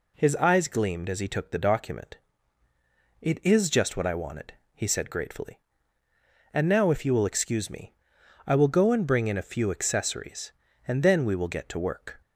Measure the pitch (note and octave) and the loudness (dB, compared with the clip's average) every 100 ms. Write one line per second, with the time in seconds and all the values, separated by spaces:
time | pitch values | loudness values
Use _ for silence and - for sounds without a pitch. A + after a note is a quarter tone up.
0 | _ _ D3+ D3 E3+ F#3 E3 A#2 G#2 E2+ | _ _ 0 4 4 2 2 -2 -2 -2
1 | F2+ F#2+ G2 G#2 - E2 G2 A2 - A#1 | -6 -6 -4 -6 -4 -2 2 0 -2 -12
2 | - - _ _ _ _ _ _ _ _ | -12 -20 _ _ _ _ _ _ _ _
3 | _ _ D#3+ D#3+ F3+ A3 F3+ B2+ G2 G#2 | _ _ -4 -2 4 4 4 2 0 -2
4 | F2+ F2 D2+ D2+ - - _ _ G#2 - | -2 -4 -8 -10 -16 -20 _ _ -4 -2
5 | D#2 F2 D2+ - - - _ _ _ _ | -4 -6 -6 -10 -14 -14 _ _ _ _
6 | _ _ _ _ _ D3 D#3+ G#3 F#3+ C#3+ | _ _ _ _ _ -2 2 4 2 2
7 | C#3 B2 G2+ - - A2+ G2 - - _ | 2 2 2 0 -2 -4 -4 -12 -16 _
8 | _ _ _ _ - C#3 C#3+ F3 G#3 A#3+ | _ _ _ _ 0 4 4 4 4 2
9 | D3+ B2+ A2 G2 - - G#2+ F2 - G#2+ | 2 0 2 -2 -4 -2 -2 -2 -2 -2
10 | - - - - - _ _ _ - B2+ | -2 -8 -12 -14 -16 _ _ _ -6 2
11 | F3 F3+ A#2 F#2 F2 E2+ - E2+ F2 - | 2 4 0 0 -2 -6 -8 -6 -4 -6
12 | - - _ | -14 -20 _